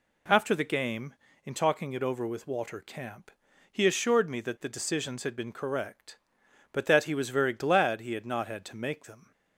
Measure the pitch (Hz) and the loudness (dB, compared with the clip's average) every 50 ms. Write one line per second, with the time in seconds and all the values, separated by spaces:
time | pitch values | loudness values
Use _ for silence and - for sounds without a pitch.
0 | _ _ _ _ _ - 196 214 208 - 214 151 147 - 147 139 131 120 113 110 | _ _ _ _ _ 4 4 4 6 2 -2 -2 0 -2 -2 -2 -2 -2 -4 -6
1 | 123 143 - _ _ _ _ _ _ 147 131 - 165 156 156 - 170 139 131 127 | -8 -12 -16 _ _ _ _ _ _ -12 -4 2 2 2 2 0 -6 -8 -4 -2
2 | 131 127 127 123 120 113 117 113 - 147 131 120 113 - - 101 _ - - 151 | -2 -2 -2 -2 -4 -4 -4 -6 -6 -6 -6 -6 -6 -6 -10 -14 _ -14 -12 -12
3 | 131 110 107 - - - _ _ _ _ _ _ _ _ _ - 196 190 - - | -12 -12 -14 -16 -20 -20 _ _ _ _ _ _ _ _ _ 4 4 4 4 2
4 | - 240 240 233 208 160 131 120 113 127 113 _ - 127 117 - - - 165 151 | 2 4 4 4 4 2 -2 -4 -4 -4 -6 _ -8 -8 -8 -6 -4 -2 -2 -2
5 | 135 139 123 123 - 139 117 123 117 120 - - - 131 139 135 104 - - _ | -4 -6 -8 -6 -6 -6 -6 -6 -8 -8 -8 -6 -4 -2 -2 -2 -4 -6 -10 _
6 | _ - - _ _ _ _ _ _ _ _ _ _ _ - 139 135 - 160 151 | _ -20 -20 _ _ _ _ _ _ _ _ _ _ _ -4 -2 4 6 6 6
7 | 143 156 151 139 131 117 123 139 135 131 117 - 131 147 175 196 170 123 110 110 | 6 4 -2 -2 -2 0 2 2 2 2 0 0 2 4 6 6 6 4 0 -2
8 | 113 123 113 110 107 120 123 117 110 113 110 104 95 - - 110 117 139 151 147 | -4 -6 -6 -6 -4 -4 -4 -4 -4 -4 -8 -10 -10 -14 -10 -6 -6 -6 -6 -8
9 | - - 107 120 - _ _ _ _ _ _ | -12 -20 -20 -20 -20 _ _ _ _ _ _